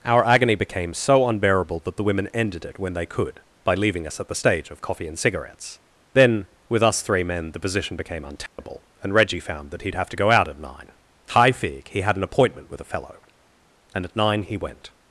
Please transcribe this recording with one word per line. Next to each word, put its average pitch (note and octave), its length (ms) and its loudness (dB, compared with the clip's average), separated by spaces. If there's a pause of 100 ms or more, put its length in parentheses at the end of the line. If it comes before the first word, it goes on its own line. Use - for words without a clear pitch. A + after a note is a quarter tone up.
Our A#2+ 220 4
agony A#2+ 300 4
became F2 380 -6
so C3+ 340 2
unbearable F#2+ 540 0
that F2+ 140 -10
the G#2+ 80 -4
women G2 300 0
ended G2+ 320 -4
it - 140 -14
when F#2 140 -6
they F2 120 -4
could - 360 -6 (220)
by F#2 120 2
leaving F2+ 320 -2
us - 120 -12
at G2 80 -10
the - 80 -8
stage F2+ 360 0
of - 100 -16
coffee F2+ 260 -6
and D#2 100 -10
Cigarettes. E2 640 -6 (340)
Then, A#2 340 6 (220)
with A2+ 120 2
us A2 200 4
three F#2 220 0
men F2 280 -4
the - 80 -12
position F#2+ 380 -4
became D#2+ 280 -8
untenable, - 600 -14 (180)
and G2+ 100 -4
Reggie G2+ 260 4
found D2+ 320 -12
that E2+ 120 -12
he'd F#2 120 -6
have F2+ 140 -4
to - 80 -10
go G2+ 140 2
out A2 160 6
at C#2+ 120 -14
nine; C2+ 320 -16 (380)
high A#2+ 220 6
fig C#2 380 -8
he G2 120 -4
had G2 140 0
an F#2+ 80 -2
appointment E2 460 0
with - 120 -14
a - 40 -14
fellow. - 320 -10 (760)
And F#2 120 -4
at - 100 -16
nine G#2+ 280 2
he G#2 140 -8
went. - 340 -10 (180)